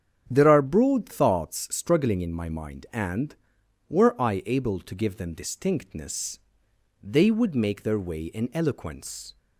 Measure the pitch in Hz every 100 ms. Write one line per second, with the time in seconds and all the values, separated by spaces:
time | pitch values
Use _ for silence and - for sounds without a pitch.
0 | _ _ _ 127 147 147 135 180 269 269
1 | - - 131 90 78 - - - - 170
2 | 127 92 85 85 85 80 76 69 - 117
3 | 95 95 151 - _ _ _ _ _ 156
4 | 240 - 120 98 - 135 120 92 - 92
5 | 110 98 87 82 - - 190 160 - 80
6 | 71 - - - _ _ _ _ _ _
7 | 98 131 208 220 240 135 104 101 113 107
8 | 87 80 82 110 120 160 160 - 85 69
9 | - - - _ _